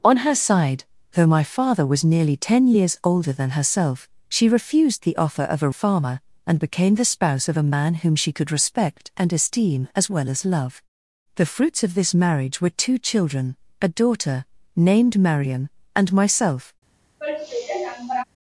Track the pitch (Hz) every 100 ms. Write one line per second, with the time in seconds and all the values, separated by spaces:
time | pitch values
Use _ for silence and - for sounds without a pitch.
0 | 214 254 277 277 - 190 143 131 - -
1 | _ 175 165 160 143 - 262 233 139 143
2 | 160 165 151 139 - 240 254 214 180 -
3 | 175 175 160 131 131 147 139 202 160 127
4 | - - _ - 233 233 - 311 311 -
5 | - 165 160 - 139 143 147 - 208 190
6 | 127 127 _ - - 160 156 - 185 208
7 | 240 - 170 135 - 156 147 143 151 165
8 | 165 156 - - 147 151 - - 175 _
9 | - - 175 165 - 247 208 135 131 196
10 | 190 180 131 135 190 170 127 - _ _
11 | _ _ _ - 165 - 302 - 202 180
12 | 180 175 175 151 131 - 175 - - 254
13 | - 220 165 135 131 - - _ 190 165
14 | 233 220 151 131 - - - - 175 208
15 | 240 214 180 147 135 127 143 - _ -
16 | 190 196 202 - 208 131 - _ _ _
17 | _ _ 302 302 302 466 - 359 359 240
18 | 247 254 254 _